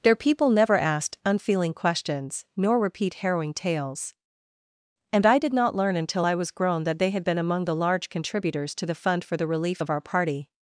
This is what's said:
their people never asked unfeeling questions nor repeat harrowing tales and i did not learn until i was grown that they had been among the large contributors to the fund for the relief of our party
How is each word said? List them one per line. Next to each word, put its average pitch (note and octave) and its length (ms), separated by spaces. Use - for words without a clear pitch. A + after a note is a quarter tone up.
their A3+ 120
people C#4+ 340
never G#3+ 280
asked D#3 480
unfeeling G3 500
questions C#3+ 720
nor G#3 220
repeat G3 360
harrowing E3 380
tales D3 640
and G#3 120
i A#3 120
did C#4+ 160
not A#3+ 220
learn G3 200
until E3+ 300
i F3 120
was F3 180
grown F3 320
that E3 140
they F#3+ 120
had F#3+ 140
been E3+ 140
among F3 260
the E3 100
large F3 340
contributors D#3+ 680
to - 120
the E3 80
fund F3 300
for E3 120
the D#3+ 100
relief E3 360
of D3+ 80
our D3 120
party D#3 500